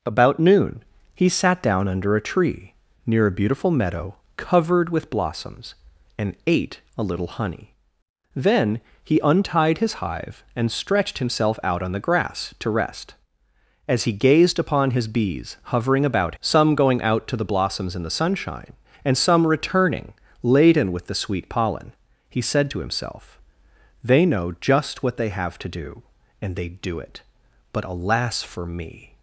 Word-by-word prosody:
About 120 +5 +4
noon 165 - +4 0.3
he 180 0 +3
sat 180 0 +2
down 100 - +1
under 95 +2 -1
a 110 - +1
tree, 100 - -2 0.3
near 115 -2 +3
a 90 -3 -4
beautiful 135 - 0
meadow 95 - -2 0.2
covered 175 0 +2
with 160 -2 -3
blossoms, - - -6 0.4
and 100 -4 -4
ate 165 - 0 0.2
a 115 - -3
little 90 -3 -4
honey. - - -8 0.6
Then 110 +2 +2 0.2
he 155 - +2
untied 160 0 +3
his 225 -1 -1
hive - - -8
and 115 -1 -1
stretched 200 - -1
himself 115 -4 -1
out 90 +1 -1
on 90 - -5
the 100 - -4
grass 170 +10 -1
to - - -2
rest. - - -4 0.7
As 120 -3 +1
he 115 +1 +1
gazed 170 +6 +6
upon 140 -5 +1
his 125 -2 -1
bees 100 - -4
hovering 135 +4 +1
about 90 - 0
some 155 -1 +4
going 135 -4 +3
out 110 0 0
to 130 - -3
the 110 - -3
blossoms 95 -2 -2
in 90 - -6
the 80 - -8
sunshine, 175 - -3 0.3
and 130 -2 +2
some 165 +1 +5
returning 180 +2 0 0.3
laden 145 - +6
with 90 0 -8
the - - -6
sweet - - -4
pollen, - - -3 0.4
he 125 - -3
said 145 +3 +1
to 140 - -6
himself, - - -8 0.6
"They 130 +9 +5
know 90 - -1
just 140 +1 +1
what 125 -2 -2
they 115 -3 -2
have 90 -3 -6
to - - -8
do, - - -11 0.4
and 95 -4 -6
they 90 -2 -6
do 90 -1 -8
it; - - -14 0.5
but - - -4
alas 105 +6 -1
for 90 - -10
me! 85 -1 -12
120 Hz, 160 wpm, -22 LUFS, 95-160 Hz, 0.7 s, gazed